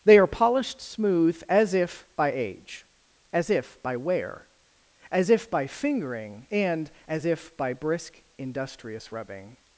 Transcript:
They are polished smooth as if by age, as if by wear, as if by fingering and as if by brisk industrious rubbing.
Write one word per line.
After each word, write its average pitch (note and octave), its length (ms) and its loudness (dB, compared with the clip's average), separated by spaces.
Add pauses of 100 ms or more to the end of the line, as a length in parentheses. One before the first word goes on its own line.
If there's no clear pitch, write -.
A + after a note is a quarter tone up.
They G#3 140 10
are F#3+ 100 8
polished A#3+ 540 0
smooth E3+ 640 0
as G3 260 2
if F3+ 420 -2
by D3 160 0
age, A2 540 -8 (460)
as E3+ 200 -2
if D3 320 -2
by B2+ 140 -4
wear, C3+ 500 -4 (640)
as F3+ 180 0
if A3 200 2
by C#3+ 180 -2
fingering B2+ 840 -6
and F3 400 -2 (200)
as D#3+ 160 -6
if E3 320 -4
by C3 160 -4
brisk D#3 520 -6 (160)
industrious B2+ 760 -10
rubbing. G2+ 460 -14 (200)